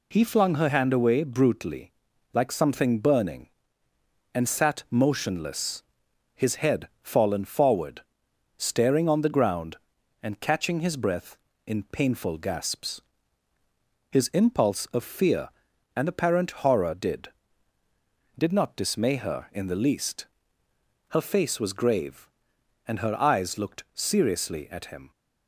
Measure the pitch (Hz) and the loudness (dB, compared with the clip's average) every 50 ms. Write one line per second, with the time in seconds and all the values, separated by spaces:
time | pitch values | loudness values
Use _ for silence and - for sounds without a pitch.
0 | _ _ - 202 233 - - 220 196 185 175 143 165 143 143 139 131 131 131 123 | _ _ 2 2 2 4 4 4 4 4 4 2 2 4 4 2 2 4 2 4
1 | 120 117 117 139 160 139 117 123 135 123 113 - - 87 71 64 58 _ _ _ | 4 4 4 4 0 -2 2 4 4 4 4 2 -4 -8 -8 -8 -12 _ _ _
2 | _ _ _ _ _ _ - 117 127 127 - - 160 147 131 - 147 123 117 110 | _ _ _ _ _ _ -2 -2 0 0 0 0 0 0 2 2 2 2 2 2
3 | 107 147 143 123 104 85 67 62 60 _ _ _ _ _ _ _ _ _ _ _ | 2 2 4 4 2 -2 -6 -10 -16 _ _ _ _ _ _ _ _ _ _ _
4 | _ _ _ _ _ _ _ 127 123 120 - - 156 151 143 - - _ 120 117 | _ _ _ _ _ _ _ -2 -2 -2 0 2 0 0 0 -4 -10 _ 2 2
5 | 131 147 135 - - 107 92 85 76 73 69 - - - - - _ _ _ _ | 4 2 2 -2 -4 -6 -6 -6 -6 -8 -8 -8 -8 -8 -10 -12 _ _ _ _
6 | _ _ _ _ _ _ _ _ 135 123 - - - 156 123 - - - _ _ | _ _ _ _ _ _ _ _ 0 0 0 0 0 0 0 0 -4 -12 _ _
7 | _ - - 127 110 104 101 101 98 - - - 147 135 113 90 80 69 60 - | _ 2 4 4 4 4 2 -2 -4 -4 0 2 4 4 4 2 -2 -8 -10 -16
8 | _ _ _ _ _ _ _ _ _ _ _ _ - - - - 117 127 139 156 | _ _ _ _ _ _ _ _ _ _ _ _ -6 -2 0 2 2 4 2 2
9 | 170 165 151 151 147 156 147 143 120 104 87 85 82 82 78 - _ _ _ _ | 2 2 2 2 0 0 2 2 2 2 2 -2 -6 -10 -14 -16 _ _ _ _
10 | _ _ _ _ - 107 104 _ - - 156 156 - - 175 165 160 180 160 135 | _ _ _ _ -8 -8 -8 _ -2 -2 -2 -2 -2 -4 -2 -2 -2 -4 -4 -2
11 | 113 101 90 87 - - - _ _ _ _ _ _ - 110 107 101 _ - - | -2 -2 -2 -2 -6 -14 -20 _ _ _ _ _ _ -4 -4 -4 -4 _ -2 0
12 | 143 131 120 - - 92 80 80 82 98 87 - - - - _ - - - - | 0 0 0 -2 -4 -6 -6 -4 -6 -6 -6 -4 -6 -8 -8 _ -10 -12 -12 -12
13 | _ _ _ _ _ _ _ _ _ _ _ _ _ _ _ _ _ _ _ _ | _ _ _ _ _ _ _ _ _ _ _ _ _ _ _ _ _ _ _ _
14 | _ _ - 139 120 - - 175 220 240 - - 117 104 101 - - - - 123 | _ _ 0 0 0 0 0 2 2 2 4 2 2 2 2 -2 -8 -6 -6 -6
15 | - - - - 196 170 113 78 65 - _ _ _ _ _ _ _ _ _ 123 | -6 -6 -4 0 0 2 2 0 -4 -8 _ _ _ _ _ _ _ _ _ -4
16 | 135 175 170 - 175 170 170 175 180 175 - - - 135 131 107 87 82 80 92 | -4 -4 -2 -2 0 0 0 0 -2 -4 -8 -2 2 2 4 4 2 0 -2 -2
17 | 107 95 73 - - - _ _ _ _ _ _ _ _ _ _ _ _ _ _ | -2 -4 -4 -4 -10 -20 _ _ _ _ _ _ _ _ _ _ _ _ _ _
18 | _ _ _ _ _ _ _ - - 165 185 202 160 - _ - 98 - - 107 | _ _ _ _ _ _ _ -2 -2 0 2 0 0 0 _ -6 -6 -4 -2 0
19 | 107 127 143 127 101 90 71 64 64 - _ 101 98 92 87 95 117 143 120 - | 0 0 0 -2 -4 -6 -6 -6 -8 -10 _ -8 -4 -4 -2 0 2 0 0 0
20 | - - - - - _ _ _ _ _ _ _ _ _ _ _ _ _ _ _ | -4 -10 -10 -10 -18 _ _ _ _ _ _ _ _ _ _ _ _ _ _ _
21 | _ _ - 160 151 - - 202 170 120 - - 113 95 98 - 117 120 113 92 | _ _ -4 -4 -2 0 0 0 0 0 -2 -4 -4 -4 -2 0 2 2 2 2
22 | 73 67 65 - - _ _ _ _ _ _ _ _ _ _ _ _ - 117 104 | -2 -6 -12 -18 -20 _ _ _ _ _ _ _ _ _ _ _ _ -8 -6 -4
23 | 113 110 104 - 139 147 135 98 92 90 - 104 101 - _ - - _ _ - | -2 -4 -2 0 2 2 2 2 0 -4 -4 -6 -6 -6 _ -16 -20 _ _ -8
24 | - - - 208 170 113 90 - - - 85 78 69 - 92 87 - - - 69 | -4 0 2 2 2 2 2 -2 -4 -6 -6 -10 -8 -10 -12 -12 -12 -12 -16 -18
25 | 67 65 _ _ _ _ _ _ _ | -18 -20 _ _ _ _ _ _ _